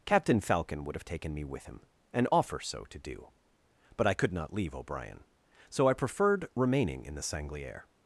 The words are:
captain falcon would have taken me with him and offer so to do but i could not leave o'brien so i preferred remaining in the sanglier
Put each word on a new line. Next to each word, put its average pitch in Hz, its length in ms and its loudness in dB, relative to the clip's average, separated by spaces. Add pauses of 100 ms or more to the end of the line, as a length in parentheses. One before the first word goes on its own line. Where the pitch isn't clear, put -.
captain 147 340 6
falcon 80 440 0
would 73 120 -6
have 78 100 -8
taken 80 280 -6
me 76 100 -4
with 69 240 -8
him - 160 -14 (300)
and 123 200 2
offer 151 300 2
so - 240 -8
to - 140 -16
do - 340 -12 (640)
but 113 100 4
i 98 80 4
could 104 180 2
not 80 200 -4
leave 92 220 -2
o'brien 62 500 -10 (460)
so 131 180 4
i 127 60 6
preferred 196 600 0
remaining 120 500 2
in 73 100 -10
the 71 80 -6
sanglier 71 640 -6 (180)